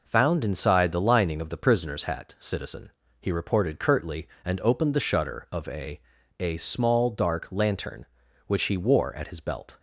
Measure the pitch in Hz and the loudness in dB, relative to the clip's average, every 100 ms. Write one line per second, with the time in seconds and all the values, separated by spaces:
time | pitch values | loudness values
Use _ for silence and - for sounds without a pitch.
0 | _ 113 135 170 110 92 110 92 90 87 | _ 2 4 2 0 2 4 4 4 2
1 | 101 120 90 78 80 80 - 104 80 71 | 4 4 2 -2 -6 -2 2 2 0 -6
2 | - 65 - - - 85 73 55 - _ | -6 -8 -10 -12 -6 -6 -6 -10 -14 _
3 | _ _ - 85 - 110 87 78 - 143 | _ _ -4 -4 0 0 0 -2 2 2
4 | 80 78 - - 92 92 110 - 156 139 | 0 -8 -10 -10 -4 0 2 2 2 0
5 | - 85 71 58 - 85 71 71 69 76 | 0 0 0 -6 -8 -8 -6 -8 -8 -10
6 | _ _ _ - 87 82 - - 117 117 | _ _ _ -6 -4 -2 -4 0 2 2
7 | 123 110 92 82 - 95 107 98 - 55 | 0 0 0 0 -4 0 0 0 -6 -12
8 | - _ _ _ _ 101 - 95 101 131 | -18 _ _ _ _ -2 0 0 2 2
9 | 67 - - 82 - 60 - - | 2 -6 -10 -8 -8 -8 -10 -20